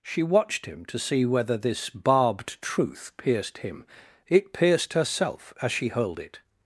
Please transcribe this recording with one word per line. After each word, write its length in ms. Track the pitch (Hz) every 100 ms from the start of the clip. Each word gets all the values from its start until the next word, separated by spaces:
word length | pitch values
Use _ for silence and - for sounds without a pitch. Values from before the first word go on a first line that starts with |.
She 200 | - -
watched 420 | 165 196 - -
him 200 | - 80 82
to 100 | 117
see 260 | - 135
whether 320 | 123 123 117 113
this 320 | 120 113 -
barbed 720 | 98 131 135 120 101 - -
truth 500 | - - 156 - - -
pierced 420 | - 113 - -
him; 260 | 104 76 - - - _ _
it 260 | 185 -
pierced 400 | - 175 165 -
herself 600 | 165 151 - 185 - - -
as 100 | 123
she 180 | - 123
hurled 300 | 123 107 82
it. 200 | 78 - _ _